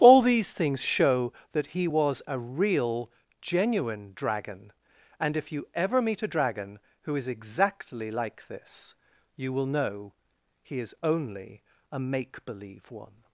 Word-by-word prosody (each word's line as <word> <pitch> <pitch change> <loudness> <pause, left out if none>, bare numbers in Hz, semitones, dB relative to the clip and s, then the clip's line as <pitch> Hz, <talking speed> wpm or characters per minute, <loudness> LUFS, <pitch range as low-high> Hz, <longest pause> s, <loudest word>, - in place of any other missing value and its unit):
All 255 +2 +13
these 235 -5 +4
things 140 -7 0
show 125 -2 +4 0.2
that 150 -2 0
he 180 +1 -1
was 150 -5 +2
a 135 -3 -3
real, 120 - 0 0.3
genuine 145 - 0
dragon, 105 -2 -4 0.5
and 150 0 0
if 155 - -3
you 145 -1 -5
ever 215 +9 +3
meet 220 -2 -1
a - - +1
dragon 105 - -2 0.2
who 145 -2 -3
is 130 -2 -4
exactly 120 - -1
like 115 -1 -5
this, - - -11 0.4
you 130 0 -4
will 135 +1 0
know 105 -8 -2 0.5
he 130 - -6
is 115 -4 -8
only 110 -11 -2 0.3
a 140 - -5
make 130 0 -4
believe 100 -3 -12
one. 110 -1 -16
130 Hz, 150 wpm, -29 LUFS, 110-160 Hz, 0.5 s, All